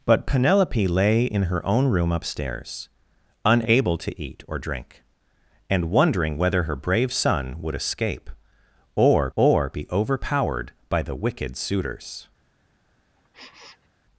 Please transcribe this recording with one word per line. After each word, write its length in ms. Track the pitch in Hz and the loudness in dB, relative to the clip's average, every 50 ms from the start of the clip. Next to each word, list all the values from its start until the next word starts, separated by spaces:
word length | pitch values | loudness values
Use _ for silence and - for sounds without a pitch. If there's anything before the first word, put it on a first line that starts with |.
| _ | _
But 200 | - 113 110 - | 4 4 4 4
Penelope 600 | - - 127 123 147 190 202 185 151 - 117 98 | 0 2 4 4 4 4 4 2 2 2 0 2
lay 380 | 90 85 92 98 107 110 113 120 | 2 2 4 4 4 4 2 2
in 180 | - - 101 98 | 2 0 0 0
her 220 | 85 92 87 - | 0 0 -2 0
own 220 | 95 104 123 139 | 2 2 2 2
room 240 | 135 104 87 85 85 | 2 2 2 2 2
upstairs 800 | 85 85 - - - - 73 65 58 57 60 - - - - _ _ _ _ _ _ _ _ _ _ _ _ | 0 -2 -2 -6 -6 -6 -6 -6 -6 -8 -10 -12 -14 -14 -14 _ _ _ _ _ _ _ _ _ _ _ _
unable 540 | 107 117 120 117 113 113 127 120 92 85 | 4 4 4 4 4 4 4 4 2 -2
to 240 | 82 - - - - | 0 -2 -8 -6 -6
eat 220 | 78 67 69 - - | -10 -10 -10 -14 -10
or 120 | - 78 | -8 -8
drink, 460 | 73 71 78 71 64 - _ - - _ _ _ _ _ _ _ _ _ _ _ _ _ _ | -6 -4 -6 -6 -8 -8 _ -20 -20 _ _ _ _ _ _ _ _ _ _ _ _ _ _
and 200 | 101 92 82 82 | 0 0 0 2
wondering 460 | 90 123 160 175 - 95 78 78 76 | 4 4 4 4 2 0 -2 -2 0
whether 280 | 73 87 90 92 92 80 | 0 0 2 2 0 0
her 120 | 76 73 | 0 -4
brave 360 | 71 - 87 92 107 127 127 | -4 -2 0 0 0 0 -2
son 440 | - - - 143 101 73 65 65 67 82 | -4 -2 0 0 0 0 -2 -6 -8 -6
would 140 | 85 80 69 | -6 -6 -6
escape, 560 | 71 - - - - 113 107 73 - _ - - - _ _ _ _ _ _ _ _ _ _ _ | -4 -6 -6 -4 -4 -4 -4 -4 -6 _ -14 -14 -14 _ _ _ _ _ _ _ _ _ _ _
or 340 | 104 113 143 123 80 69 65 - | 2 4 4 4 4 0 0 0
or 320 | - 117 147 123 82 71 | 2 2 4 4 2 0
be 180 | 67 - - - - | -2 -4 -8 -6 -2
overpowered 800 | 90 98 110 123 139 127 - - 143 143 123 82 65 60 60 - _ _ _ _ | -2 -2 0 0 -2 -4 -4 -4 -2 -2 -2 -2 -4 -6 -8 -10 _ _ _ _
by 120 | 87 82 | -2 -2
the 140 | 78 - 69 | -2 -2 -6
wicked 400 | 69 92 120 - - 71 64 62 | -4 -4 -4 -4 -4 -8 -8 -6
suitors. 720 | - - - 98 98 85 67 58 - - - - - - _ _ _ _ _ _ _ _ _ _ _ _ _ _ _ _ _ _ _ _ _ _ - - - - - - - - _ _ _ _ _ _ _ _ | -8 -4 -2 -2 -2 -2 -4 -8 -8 -12 -16 -16 -16 -18 _ _ _ _ _ _ _ _ _ _ _ _ _ _ _ _ _ _ _ _ _ _ -20 -20 -20 -20 -20 -20 -20 -20 _ _ _ _ _ _ _ _